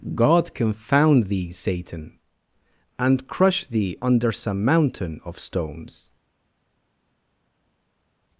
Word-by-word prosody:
God 165 Hz, +9 st, +3 dB
confound 120 Hz, +3 st, +3 dB
thee, 95 Hz, -3 st, -3 dB
Satan? 90 Hz, -3 st, -5 dB, 0.8 s
and 130 Hz, +1 st, +1 dB
crush 190 Hz, +1 st, +2 dB
thee 105 Hz, -7 st, -3 dB
under 120 Hz, -2 st, +2 dB
some 100 Hz, -2 st, -3 dB
mountain 130 Hz, -, +1 dB
of -, -, -11 dB
stones." 80 Hz, -3 st, -6 dB
115 Hz, 85 wpm, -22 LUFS, 90-135 Hz, 0.8 s, God